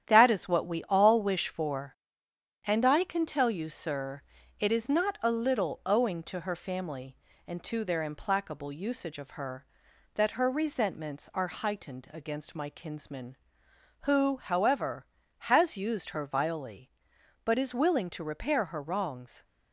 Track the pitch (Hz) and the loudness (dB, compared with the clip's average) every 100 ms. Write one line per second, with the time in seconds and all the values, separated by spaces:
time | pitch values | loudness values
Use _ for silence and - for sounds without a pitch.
0 | - 214 247 202 - 170 175 165 - 190 | 8 8 8 6 2 0 0 -6 0 6
1 | 208 226 202 190 - - 156 135 139 _ | 8 6 2 -2 -4 -4 -2 -2 -6 _
2 | _ _ _ _ _ _ - 214 247 294 | _ _ _ _ _ _ 0 4 4 4
3 | 359 339 330 - 240 190 156 - 165 139 | 2 0 0 2 2 0 -6 -6 -4 -2
4 | 135 139 _ - - _ 208 226 220 294 | -4 -8 _ -20 -20 _ 0 0 2 2
5 | 392 - 233 233 240 247 165 - - 214 | 2 0 0 2 2 2 0 -2 2 2
6 | 240 170 165 180 165 170 - 185 180 135 | 2 -2 -6 -8 -6 -6 -4 -6 -4 -8
7 | 131 _ _ _ - 175 - 226 190 165 | -10 _ _ _ -10 -8 -4 -4 -2 -2
8 | 156 151 - 196 - 147 143 147 202 240 | -2 -6 0 0 -2 -10 -8 -6 -6 -6
9 | 165 147 139 - 135 131 _ _ _ _ | -8 -10 -12 -8 -8 -8 _ _ _ _
10 | _ - 214 214 254 269 311 - 202 - | _ -2 -2 2 0 0 -2 0 -2 -2
11 | 156 143 - 196 180 - 214 208 - 127 | -8 -8 -8 -4 -4 -2 -4 -4 -10 -12
12 | - 160 147 147 - 160 147 - 160 151 | -12 -12 -8 -8 -8 -8 -8 -8 -10 -10
13 | - 135 123 135 _ _ _ _ _ _ | -10 -10 -10 -14 _ _ _ _ _ _
14 | - 277 277 262 - 180 220 262 151 127 | 0 2 2 -2 -2 2 2 2 -2 -6
15 | - _ _ _ - 262 339 - 208 220 | -14 _ _ _ 4 4 4 0 -4 -4
16 | - 156 143 135 156 165 127 98 127 _ | -4 -6 -2 0 0 -2 -8 -14 -20 _
17 | _ _ _ _ - 226 269 247 330 311 | _ _ _ _ 0 0 0 2 2 2
18 | 180 - 156 151 240 285 175 165 143 196 | -2 -6 -6 -6 -2 0 0 -6 -4 -2
19 | 180 127 123 - _ _ _ | -2 -6 -14 -20 _ _ _